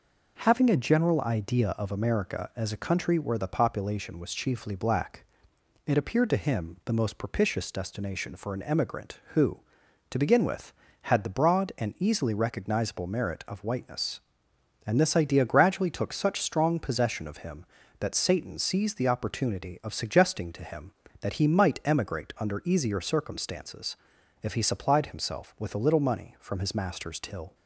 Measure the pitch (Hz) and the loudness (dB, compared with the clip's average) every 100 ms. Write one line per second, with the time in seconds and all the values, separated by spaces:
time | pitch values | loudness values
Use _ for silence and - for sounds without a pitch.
0 | _ _ _ - - 233 254 160 - 156 | _ _ _ 0 4 6 6 4 4 4
1 | 170 160 117 113 98 123 104 - 98 101 | 6 2 2 0 2 2 2 0 -4 0
2 | 117 113 95 - - - 110 104 - 175 | 0 0 -2 -6 -6 -6 -4 -4 -2 0
3 | - 170 143 113 95 - 117 107 98 104 | 2 0 0 -2 -2 2 2 2 -2 -4
4 | - 85 85 - - 123 104 95 113 101 | -6 -10 -8 -4 -2 -4 -6 -2 2 2
5 | - - _ _ _ _ _ _ - 143 | 0 -12 _ _ _ _ _ _ 0 0
6 | - 233 233 117 151 110 82 87 - 113 | 2 0 2 2 2 -2 -4 -8 -2 0
7 | 110 - - - 208 - - - 92 - | 0 -2 -6 0 0 0 -6 -8 -8 -6
8 | 101 92 - - 101 98 139 156 120 - | -6 -6 -8 -8 -6 -6 -2 0 0 -6
9 | - - - - 123 - _ _ _ _ | -12 -20 -2 2 2 0 _ _ _ _
10 | _ 127 147 240 135 60 - _ _ _ | _ -2 4 4 2 -4 -10 _ _ _
11 | - 117 98 95 160 185 190 - 107 - | 2 2 2 2 4 4 0 -4 -6 -2
12 | 196 220 120 104 110 - 95 110 110 - | 0 0 0 0 0 -2 -2 0 0 -4
13 | 90 110 101 78 - 101 104 123 - - | -4 -2 -2 -4 -10 -8 -4 -4 -6 -8
14 | - - _ _ _ _ _ _ - 117 | -8 -8 _ _ _ _ _ _ 0 2
15 | 156 175 147 139 123 139 180 - 185 - | 4 4 4 4 6 6 6 4 -4 -2
16 | 107 - 196 - - 160 160 170 - 120 | -4 0 -2 -2 -2 2 2 0 -2 0
17 | 120 - 76 - 85 76 - _ - _ | 0 0 -10 -10 -12 -12 -16 _ -20 _
18 | 101 - - 180 95 80 - 185 214 - | -4 0 2 2 0 -6 -2 0 -2 0
19 | 127 123 107 - 127 95 92 87 110 - | 0 0 -2 -2 -2 -2 -8 -10 -10 -6
20 | 107 175 185 - 87 - 90 80 85 _ | 4 6 6 2 -8 -10 -12 -12 -14 _
21 | - - 101 - 151 175 190 - - 151 | -20 -6 -6 2 4 6 4 2 0 0
22 | 101 80 - - 107 101 175 185 123 101 | 0 -6 -8 -6 -4 -2 0 0 0 -2
23 | - 156 - 92 - 85 - - - - | -2 -2 -2 -10 -8 -10 -12 -10 -10 -12
24 | _ _ _ _ 107 120 107 120 - 147 | _ _ _ _ -4 -2 -2 0 4 2
25 | 143 - - - - _ 107 104 131 160 | 2 -8 -8 -8 -12 _ -6 0 2 4
26 | 139 104 90 - - 95 98 104 95 - | 2 -2 -6 -20 -8 -4 -2 -2 -4 -6
27 | 82 - - 95 80 _ | -10 -10 -10 -10 -12 _